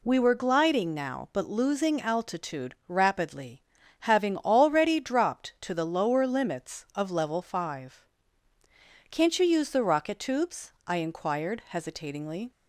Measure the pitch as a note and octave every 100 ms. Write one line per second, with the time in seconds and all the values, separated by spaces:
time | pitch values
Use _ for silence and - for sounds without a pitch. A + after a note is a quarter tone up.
0 | A#3+ C4 A#3+ B3 B3+ C4 D#4+ C#4+ E3+ D#3
1 | C#3 B2+ - G3 - G#3 C4+ C#4+ D#4 D4+
2 | A3 A3+ A3+ E3+ - D#3 B2+ - - F3+
3 | F#3+ F#3+ E3 C#3 B2+ A#2+ _ _ _ _
4 | - G#3+ G3+ F#3+ - A3+ D4+ D#4 D#4+ D#4+
5 | B3+ B3 F#3+ - - _ - E3+ E3 F3
6 | G#3+ B3+ C4 C4 B3 B2+ - - - -
7 | G3 E3+ D#3 E3 - F#3 E3+ C#3 C3 -
8 | _ _ _ _ _ _ _ _ - -
9 | _ - E4 E4 F4+ D#4+ C#4+ C4+ G#3 D3+
10 | - G3+ - C4 F4 - - _ - F3
11 | E3 - D#3+ D3 E3 A3+ - F3 E3 -
12 | D3 D3 D3+ E3 A#3+ _